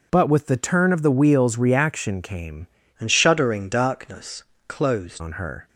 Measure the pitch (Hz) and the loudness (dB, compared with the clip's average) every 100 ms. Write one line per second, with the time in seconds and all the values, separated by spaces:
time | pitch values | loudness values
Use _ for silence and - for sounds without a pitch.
0 | _ 175 139 147 - 127 - 180 185 180 | _ 2 4 2 2 -4 0 0 2 2
1 | 151 127 147 143 123 113 123 127 156 - | 2 4 4 4 2 2 2 2 0 -4
2 | - 95 - 92 82 76 87 _ _ _ | -6 -8 -8 -10 -10 -12 -16 _ _ _
3 | 113 - 165 160 127 104 98 120 131 - | -2 2 2 2 0 -2 -4 -2 -2 -4
4 | - 92 - - _ _ - - 139 113 | -12 -16 -14 -18 _ _ -20 -4 -2 -2
5 | 85 - 82 78 85 62 _ | -6 -12 -12 -8 -10 -10 _